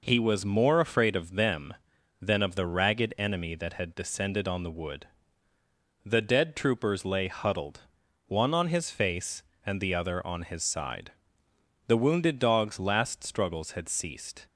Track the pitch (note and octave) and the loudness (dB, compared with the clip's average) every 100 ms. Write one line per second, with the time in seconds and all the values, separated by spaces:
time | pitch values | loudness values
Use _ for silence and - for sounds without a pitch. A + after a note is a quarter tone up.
0 | - A#2+ A2+ G#2 G2+ G#2 B2+ D#3+ D#3+ - | 4 4 4 2 2 4 4 4 2 4
1 | A2 F#2 E2+ F#2+ A2 D#2+ C#2+ - _ _ | 2 2 -4 0 0 0 -8 -16 _ _
2 | _ _ G2 G#2 G2 F2+ F2+ F2+ G2 A2 | _ _ 0 2 2 0 0 2 2 2
3 | A2+ - G#2 F#2+ E2 D#2+ E2+ - F2 - | -2 -2 -2 -2 -4 -6 -8 -6 -8 -6
4 | - - G2 G2+ F#2+ F2+ F2 D#2+ D#2 C#2 | -8 -4 -2 -2 -2 -4 -4 -6 -8 -10
5 | - _ _ _ _ _ _ _ _ _ | -14 _ _ _ _ _ _ _ _ _
6 | G2+ A2+ G#2+ B2 D#3+ - C#3 A#2+ G#2+ G2 | 2 2 4 2 2 0 0 2 0 0
7 | F#2+ F#2+ F#2+ - G#2+ F#2 D2 - - _ | 0 0 -2 0 0 0 -4 -12 -20 _
8 | _ _ _ G2 B2+ E3 F3 E3+ - - | _ _ _ 2 4 2 2 0 -2 -6
9 | G2 F2 - - _ _ - G2 F#2+ F2 | -4 -4 -6 -10 _ _ -6 -2 0 0
10 | F2 F2 - E2+ E2 E2+ - - C2 G#1 | 0 -4 -4 -8 -8 -6 -4 -4 -6 -8
11 | - _ _ _ _ _ _ _ - A#2 | -12 _ _ _ _ _ _ _ 2 4
12 | C3 F3 E3 C3+ A#2+ A2+ G#2+ - F#2+ G#2 | 4 2 0 2 4 4 2 -2 2 2
13 | A#2+ - - - F#2 E2 D#2 - E2 - | 0 -6 -6 0 0 -2 -6 -8 -6 -6
14 | E2 C2 - - - | -6 -10 -14 -16 -20